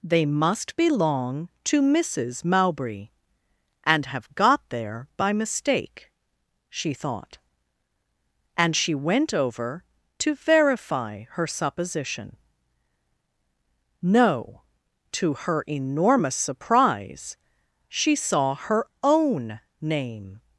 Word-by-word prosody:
They 170 -3 +3
must 155 +8 0
belong 160 - 0 0.2
to 295 -2 +3
Missus 275 - 0
Mowbray 150 - 0 0.7
and 155 -2 +3
have 135 +1 -9
got 260 - +5
there 115 +1 -8
by 195 +1 +1
mistake, 220 +6 -2 0.6
she - - -4
thought; - - -8 1.2
and 170 -2 +3
she 160 - +2
went 180 - 0
over 125 - -3 0.4
to 305 -1 +1
verify 240 - +2
her 170 -2 -3
supposition. 155 -1 -5 1.7
No, 190 - +3 0.5
to 165 -5 0
her 155 0 -3
enormous 145 - +2
surprise 230 - +1 0.5
she 305 -2 +2
saw 135 - +1
her 215 +10 -1 0.2
own 260 - +2 0.2
name. 115 -10 -5
160 Hz, 95 wpm, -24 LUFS, -, 1.7 s, got